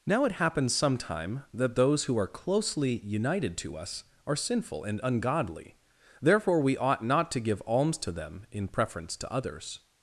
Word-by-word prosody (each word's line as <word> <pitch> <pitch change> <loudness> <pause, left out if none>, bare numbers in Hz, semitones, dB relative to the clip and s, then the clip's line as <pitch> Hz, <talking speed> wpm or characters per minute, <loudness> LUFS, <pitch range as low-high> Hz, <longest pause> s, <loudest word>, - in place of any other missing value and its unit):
Now 220 +10 +4
it 255 - +1
happens 160 -8 +2
sometime 125 - 0
that 125 +2 0
those 145 +4 +5
who 130 -4 0
are 100 - +1
closely 175 - 0
united 105 - -2
to - - -6
us - - -8 0.2
are 145 +1 0
sinful 220 - -2
and 105 0 -4
ungodly. 125 -4 -1 0.4
Therefore 185 -1 +5
we 135 -2 +3
ought 130 -1 +1
not 145 +8 +3
to 130 - -1
give 110 -3 -1
alms 140 +8 +3
to - - -4
them 85 +5 -10
in 100 -2 -5
preference - - -2
to - - -8
others. - - -6
130 Hz, 175 wpm, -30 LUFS, 110-160 Hz, 0.4 s, those